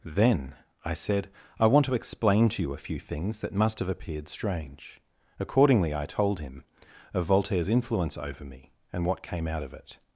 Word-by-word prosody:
"Then," 80 - +2 0.3
I 85 0 -3
said, 100 +4 -1 0.3
"I 110 - +7
want 145 +5 +6
to 130 - -2
explain 115 -2 +3
to - - -2
you 70 - -2
a 70 - -12
few - - -5
things 100 +8 -5
that - - -5
must 110 +2 +2
have 95 - -3
appeared 75 -5 -6
strange." 80 -6 -5 0.4
Accordingly 125 - +4
I 75 -1 -3
told 100 -1 0
him 65 -3 -11 0.5
of 90 - 0
Voltaire's 95 0 +2
influence 110 -8 +1
over 70 +1 -8
me, 65 -2 -16 0.2
and 90 -1 -3
what 95 +2 -1
came 85 -2 -5
out 80 -1 -3
of - - -9
it. - - -18
90 Hz, 190 wpm, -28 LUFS, 75-110 Hz, 0.5 s, I